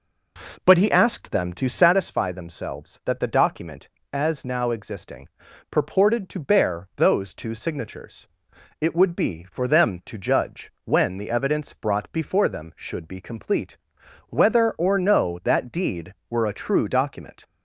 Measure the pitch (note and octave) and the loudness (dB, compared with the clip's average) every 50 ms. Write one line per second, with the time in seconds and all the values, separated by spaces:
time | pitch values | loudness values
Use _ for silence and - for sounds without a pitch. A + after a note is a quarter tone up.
0 | _ _ _ _ _ _ _ - - - - - _ - F#3 E3 G3 - - F3 | _ _ _ _ _ _ _ -18 -16 -16 -18 2 _ 6 8 8 6 4 4 4
1 | G3+ A#3+ - - - - - F#2+ F2+ F2+ F2 - C3 B2+ - - F3+ E3+ F3+ F#3+ | 4 4 2 -4 -8 -2 -2 0 0 -2 -4 -2 -2 -2 4 4 4 6 6 2
2 | F3 - _ A#2+ G2+ F#2 F2+ F2+ F2 E2+ - - F#2+ E2 C#2 D2 D#2 - - - | 0 0 _ -2 -2 0 -4 -6 -8 -10 -8 -8 -6 -6 -6 -8 -10 -14 -20 -8
3 | _ B2 B2+ - B2 A#2 G#2+ C3 D3 E3 - - F#2 E2 D2 D2 - _ _ _ | _ -4 -2 -2 -2 0 2 2 2 2 0 -8 -12 -12 -12 -14 -16 _ _ _
4 | _ _ - C#3 D3 D#3+ D#3+ - - B2+ B2+ B2 B2 A#2+ A#2+ A2 G#2+ - G#2 F#2 | _ _ -4 -2 -2 -2 -2 -2 -6 -6 -4 -2 -2 -2 -2 -4 -4 -8 -10 -10
5 | - - - B1+ C#2 - _ _ - - - - _ _ - D#3 C3+ - - F#3+ | -8 -14 -14 -16 -16 -20 _ _ -20 -20 -20 -20 _ _ 0 0 0 2 2 4
6 | G3+ G#3+ A3 A#3 F#3+ - - F3+ C#3 - G#3 G3 B2 F#2 F2 E2+ F#2 _ _ - | 4 4 2 0 -4 -6 -8 -10 0 2 2 4 4 2 -2 -6 -10 _ _ 2
7 | D#3 F#3+ E3 G#2+ G2 - - - - A2+ A2+ - - E3+ D#3 C#3+ - - - C2 | 2 2 2 2 -2 -6 -10 -8 -6 -6 -6 -4 -4 -4 -4 -4 -8 -8 -10 -14
8 | - - - - - _ _ _ _ _ _ - - _ _ _ D3+ E3 - E3 | -14 -14 -16 -20 -20 _ _ _ _ _ _ -20 -20 _ _ _ -2 0 4 4
9 | F#3+ F3+ E3+ - E3+ A#2 E2 D#2+ F2+ - _ - B2+ B2 C#3+ D#3+ E3+ A#2 F#2 F2 | 2 2 2 -2 -2 -2 -2 -6 -12 -12 _ -4 0 2 4 4 4 2 0 -6
10 | _ - - G#2 F#2+ A#2+ C3+ B2+ D#2+ - - - - - _ _ _ - B2+ F3 | _ -10 -10 -6 0 2 2 2 2 -2 -8 -18 -20 -20 _ _ _ 0 2 2
11 | D3+ G2 F#2 F#2+ G#2 - A2+ A#2+ B2 C3+ D3+ D3+ D3 - - _ - G#2+ G2+ G#2 | 2 0 -2 -6 -4 -2 -2 -2 0 0 -2 -2 -4 -8 -14 _ -2 -2 -2 -2
12 | G2+ - - D#3+ D#3 - - G3 G3+ C#3 G2 E2+ D#2 E2+ - _ - - - F#2 | -4 -4 -6 -6 -4 -2 0 0 0 0 -2 -4 -10 -12 -14 _ -12 -8 -8 -8
13 | D#2+ - F#2 F#2+ - - A2+ G#2 - - G#3 D3+ F#2+ - - _ _ _ _ _ | -8 -8 -12 -12 -8 -10 -10 -10 -2 -2 -2 -2 -2 -6 -14 _ _ _ _ _
14 | _ - - - _ _ - B2 F3+ A3 G#3+ A#3 A3+ A3+ - - F3 F#3 G3 F#3+ | _ -20 -20 -20 _ _ 2 2 2 4 4 4 2 2 0 0 0 2 2 2
15 | F3+ G3 G#3 C#3+ G2 F2 E2+ F2 _ A#2+ C3+ D#3+ - B2 - E3 F#3+ C#3+ F#2+ E2+ | 2 4 4 4 2 0 -4 -4 _ 0 0 0 0 -4 -4 -2 -2 -2 -2 -4
16 | D#2+ F#2 - _ _ _ A#2 A#2 A2+ G#2+ G#2 - - - G#3 E3 A2+ F#2+ - B2+ | -6 -10 -16 _ _ _ -2 0 0 0 -2 -6 -2 0 2 2 2 2 0 0
17 | C#3 C#3 - - - - - - - _ _ _ | 0 0 -6 -12 -14 -14 -16 -20 -20 _ _ _